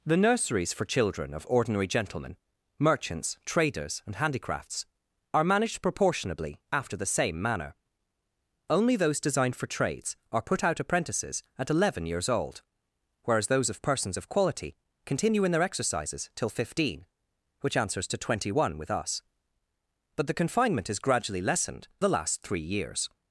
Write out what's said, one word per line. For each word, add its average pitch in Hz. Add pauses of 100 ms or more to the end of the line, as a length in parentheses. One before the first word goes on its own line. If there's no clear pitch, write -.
The 156
nurseries 196
for -
children 92
of 76
ordinary 110
gentlemen, 90 (440)
merchants, 139
traders, 127
and -
handicrafts, 113 (440)
are 156
managed 202
proportionably 90 (140)
after 131
the 98
same 92
manner; 95 (920)
only 226
those 156
designed 127
for -
trades 80 (140)
are 113
put -
out 170
apprentices 139 (160)
at 127
eleven 156
years 85
old, 82 (600)
whereas 110
those 131
of -
persons 123
of 92
quality 180 (300)
continue 208
in 180
their 170
exercises 76
till 113
fifteen, 113 (540)
which 143
answers 101
to -
twenty 104
one 107
with 78
us: 90 (960)
but 143
the 160
confinement 170
is 101
gradually 110
lessened 110 (100)
the 190
last -
three 82
years. 87 (200)